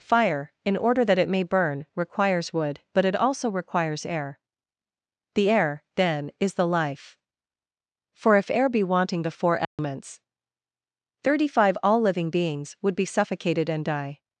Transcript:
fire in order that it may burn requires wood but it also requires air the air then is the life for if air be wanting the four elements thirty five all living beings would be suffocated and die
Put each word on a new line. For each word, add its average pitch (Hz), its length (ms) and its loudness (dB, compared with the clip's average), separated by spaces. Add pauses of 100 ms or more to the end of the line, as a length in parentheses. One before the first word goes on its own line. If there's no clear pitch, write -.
fire 175 500 0 (140)
in 202 100 2
order 247 300 2
that 190 140 4
it 170 100 2
may 190 140 0
burn 165 420 0 (100)
requires 180 560 -2
wood 151 280 -4 (120)
but 190 140 2
it 190 100 0
also 262 340 0
requires 170 560 -4
air 147 340 -6 (960)
the 202 140 2
air 165 340 0 (120)
then 156 440 -2
is 196 160 -2
the 180 120 2
life 165 500 -4 (960)
for 220 220 2
if 202 160 2
air 254 160 2
be 233 160 0
wanting 180 380 0
the 160 100 -2
four 170 280 0
elements - 600 -8 (1040)
thirty 294 320 0
five 196 280 4
all 220 180 2
living 175 300 0
beings 151 500 -4
would 196 140 -2
be 196 100 0
suffocated 175 640 -2
and 156 160 -4
die 143 360 -6 (180)